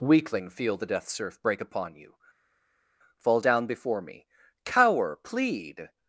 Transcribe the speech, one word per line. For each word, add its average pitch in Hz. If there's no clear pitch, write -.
Weakling, 127
feel 107
the 92
death 92
surf -
break 104
upon 90
you. 76
Fall 117
down 120
before 117
me. -
Cower 147
plead!" 98